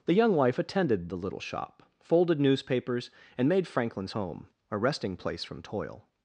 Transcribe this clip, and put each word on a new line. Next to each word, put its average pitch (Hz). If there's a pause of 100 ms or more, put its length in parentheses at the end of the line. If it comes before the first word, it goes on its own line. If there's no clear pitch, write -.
The 170
young 220
wife 127
attended 123
the 95
little 90
shop, - (160)
folded 165
newspapers, 131 (280)
and 127
made 180
Franklin's 110
home 92 (220)
a 107
resting 104
place -
from -
toil. 80 (180)